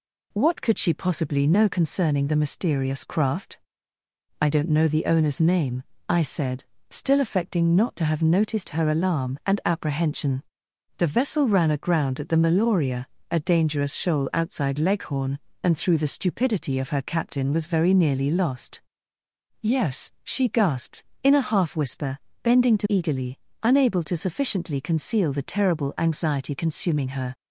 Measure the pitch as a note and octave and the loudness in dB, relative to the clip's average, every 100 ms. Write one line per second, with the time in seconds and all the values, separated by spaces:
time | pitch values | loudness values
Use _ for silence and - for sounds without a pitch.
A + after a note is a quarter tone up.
0 | _ _ _ G#3 D4 E4+ - G#3 - D3+ | _ _ _ 0 0 0 -2 0 0 0
1 | F3+ - D3 C#3 C#3+ G3 G#3+ - D#3+ - | -2 -2 0 0 2 4 2 2 0 0
2 | D#3+ C#3+ C#3+ D3+ D3+ - F3 C#3 C3 C3+ | 0 0 0 0 0 -2 -2 0 -2 -4
3 | - - C3+ E3 - - _ _ _ _ | -4 -2 0 -2 -8 -20 _ _ _ _
4 | _ _ _ _ D3+ D3+ D#3 D3+ D#3+ D3+ | _ _ _ _ 0 0 2 2 2 2
5 | F3 E3 D#3 - E3 F#3 C3+ B2 - - | 2 2 2 2 2 2 0 -4 -8 -18
6 | - F3 D#3 - C3 B2+ - - _ - | -2 0 0 -2 -2 -4 -10 -20 _ -4
7 | - C#4 B3+ F#3+ - E3+ E3+ F3 A#3 - | 2 2 2 -2 -2 0 2 2 2 -2
8 | D3+ D#3 D#3+ F3 G#3+ G#3+ - D#3 D#3 D#3 | -2 0 2 2 0 -4 -4 -2 0 0
9 | F#3 D#3 B2+ C3+ - G3+ F#3 E3 D3+ C#3+ | 0 0 -2 -4 -2 -2 0 -2 -2 -2
10 | D#3+ C#3+ C#3+ C3+ _ _ _ _ _ - | -2 0 -2 -4 _ _ _ _ _ -4
11 | D#3+ F3+ C#4 D4+ C4+ G3 D#3+ D3 - E3 | 0 0 0 0 2 4 2 0 0 0
12 | C#3 C3 C#3 D#3+ E3 F3 A#3 G3 C3+ B2 | 0 -4 0 2 4 2 2 0 0 -4
13 | - - - E3 - E3+ D#3+ D3 C#3+ - | -8 -16 -6 -4 0 2 2 0 -2 -2
14 | F#3 D3+ C#3 - E3 - C#3 C#3 E3+ G3+ | -2 0 0 -2 -4 -2 -2 0 -2 -2
15 | - C#3 C3+ C#3 - - F3+ E3 - D#3+ | -4 -4 -4 -6 -10 -4 -2 0 0 0
16 | D3+ - F#3 - B3 G#3 - C3 C3 C#3+ | 0 -2 -4 -2 -2 -2 -2 -4 -2 -4
17 | - E3 - C#3 C3+ D#3+ D#3 D#3+ F3 F#3+ | -2 -6 -4 -4 0 -2 0 0 4 4
18 | D#3 C3+ C#3 F3 E3 B2+ - - _ _ | 2 2 0 0 -2 -4 -8 -12 _ _
19 | _ _ _ _ _ _ G#3+ C4 E3 - | _ _ _ _ _ _ -2 0 0 -4
20 | - _ - - B3+ A#3+ F#3+ C3 - - | -8 _ -8 -2 0 2 2 0 -6 -12
21 | - - C#4 C#4+ A#3+ G#3 E3+ D#3+ C#3+ - | -20 -2 2 2 2 0 0 0 -2 -2
22 | C#3 C#3 - - - B3 B3 G#3+ - G3+ | -6 -6 -12 -6 2 4 4 2 2 0
23 | E3 C3 B2 C3 _ - A#3 C#4 C4 F3+ | 0 -2 -4 -8 _ -4 2 4 4 0
24 | D#3+ E3+ E3+ - C#4 F#3+ - C#3 - E3 | -2 -2 -2 -2 -2 -2 -2 -4 0 -2
25 | - A3+ D#3+ C#3 - G3+ G3 D#3 C#3 - | 0 0 0 0 -4 0 0 0 -2 0
26 | E3 D#3 D#3+ C#3+ - C#3+ E3 - - D3 | -2 0 0 -2 -4 -4 -2 -2 0 0
27 | C3 C3+ B2+ B2+ _ | -2 -4 -6 -8 _